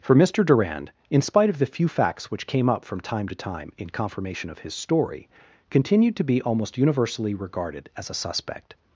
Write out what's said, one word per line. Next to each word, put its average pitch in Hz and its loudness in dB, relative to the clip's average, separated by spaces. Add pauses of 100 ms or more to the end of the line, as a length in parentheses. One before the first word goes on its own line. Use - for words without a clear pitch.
For - 6
Mister 180 4
Durand, 92 2 (200)
in 143 4
spite 208 2
of 151 -6
the 135 0
few - -2
facts - -2
which - -8
came 127 0
up 117 -2
from 92 -10
time 104 -4
to 90 -8
time 82 -10
in 90 -12
confirmation 98 -6
of 82 -14
his - -12
story, - -2 (400)
continued 214 4
to - -2
be 127 2
almost 113 -2
universally 123 2
regarded 87 -8
as - -10
a - -8
suspect. - -8 (220)